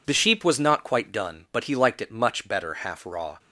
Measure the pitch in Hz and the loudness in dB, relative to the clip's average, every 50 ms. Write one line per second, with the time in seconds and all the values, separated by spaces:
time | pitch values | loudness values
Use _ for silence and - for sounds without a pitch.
0 | _ - 143 - - 214 226 214 - 175 147 123 147 151 151 - - - 131 120 | _ 0 0 2 4 4 2 4 2 2 2 4 4 4 2 2 2 0 0 0
1 | 117 - - 110 95 87 80 80 78 _ - 120 - - 143 127 131 123 - - | 0 -2 -4 -4 -4 -4 -8 -14 -18 _ -4 -4 -2 -2 2 4 4 2 2 0
2 | 104 - 113 113 120 117 - - - 98 101 95 85 82 78 - - 95 82 - | -10 -10 -2 0 0 0 0 -2 -6 -4 -4 -4 -4 -4 -8 -8 -8 -8 -8 -8
3 | - 92 87 85 82 76 73 - _ _ | -12 -10 -8 -6 -8 -8 -10 -14 _ _